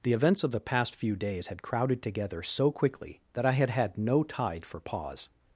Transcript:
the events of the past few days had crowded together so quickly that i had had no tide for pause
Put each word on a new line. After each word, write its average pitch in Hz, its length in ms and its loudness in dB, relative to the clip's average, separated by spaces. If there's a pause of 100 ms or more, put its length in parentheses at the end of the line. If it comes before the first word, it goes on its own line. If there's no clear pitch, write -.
the 120 100 2
events 143 300 4
of 147 60 0
the 117 100 -2
past 123 360 0
few 107 200 0
days 98 320 -2
had 90 140 -10
crowded 123 400 0
together 101 400 -4
so 139 300 2
quickly - 500 -2 (120)
that 120 120 -2
i 131 60 6
had 131 180 4
had 107 300 0
no 127 240 4
tide 95 420 -4
for - 140 -12
pause 73 500 -8 (260)